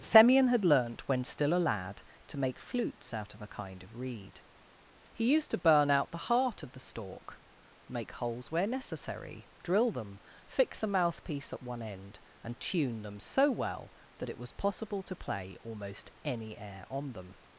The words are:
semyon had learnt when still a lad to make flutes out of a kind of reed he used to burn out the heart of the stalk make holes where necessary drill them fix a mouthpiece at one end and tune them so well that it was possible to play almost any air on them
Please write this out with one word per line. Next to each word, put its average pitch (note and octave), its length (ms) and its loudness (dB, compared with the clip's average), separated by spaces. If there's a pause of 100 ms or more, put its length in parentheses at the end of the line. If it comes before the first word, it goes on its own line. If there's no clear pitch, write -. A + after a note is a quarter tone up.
semyon B3+ 440 10
had A#3+ 180 2
learnt B2 420 2
when B2+ 160 0
still D3 300 4
a F3+ 80 2
lad G2+ 400 -2 (240)
to - 140 -8
make C3 180 -2
flutes - 560 -4
out G#2+ 220 -6
of A2+ 60 -14
a G#2+ 60 -8
kind F#2+ 360 -10
of G#2+ 120 -16
reed A#2 460 -8 (720)
he A3+ 180 2
used D4+ 200 2
to F#3 80 -2
burn D3 320 6
out C#3 180 2
the - 160 -8
heart B3 380 2
of C3 80 -12
the - 80 -12
stalk - 600 -8 (480)
make B2 260 -6
holes A#2+ 360 -4
where E3+ 160 0
necessary A2+ 840 -4 (160)
drill G#3 280 2
them G#2 280 -8 (260)
fix - 360 0
a G#3+ 60 -2
mouthpiece F3 640 -2
at B2+ 100 -8
one B2 200 -6
end G2 380 -10 (220)
and A#2+ 200 -6
tune B2 400 0
them G#2 180 -8
so C#4 320 4
well G2+ 400 -4 (280)
that - 100 -4
it - 80 -8
was A#2+ 160 -8
possible G3+ 480 -2
to - 120 -8
play G2 480 -6
almost G#2 500 -8 (120)
any A2+ 340 -4
air G2 320 -10
on C#3 220 -4
them F#2+ 240 -12 (220)